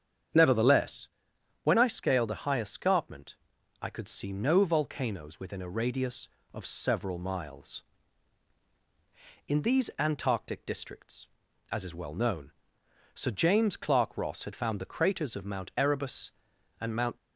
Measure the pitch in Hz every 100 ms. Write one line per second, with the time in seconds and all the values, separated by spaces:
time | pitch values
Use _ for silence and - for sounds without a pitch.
0 | _ _ _ 160 156 110 120 131 - -
1 | - _ _ _ _ _ - 202 240 -
2 | 156 131 113 101 - 135 107 - - 185
3 | - 76 - - _ _ _ _ 107 -
4 | 104 - 101 98 120 180 180 160 143 -
5 | 123 92 76 - 95 95 90 101 123 127
6 | 127 - - _ _ 107 - - - 107
7 | 95 87 92 92 76 69 - - _ _
8 | _ _ _ _ _ _ _ _ _ _
9 | _ _ - - - 147 151 262 240 -
10 | 151 147 135 117 - 101 - 101 - -
11 | - - - _ _ _ _ 110 90 85
12 | 76 80 120 85 69 _ _ _ _ _
13 | _ - 131 101 160 208 220 - - 131
14 | 113 - 82 - - - 117 101 - -
15 | 175 196 139 101 95 98 92 - 143 139
16 | 135 - - _ _ _ _ _ 117 110
17 | 120 - _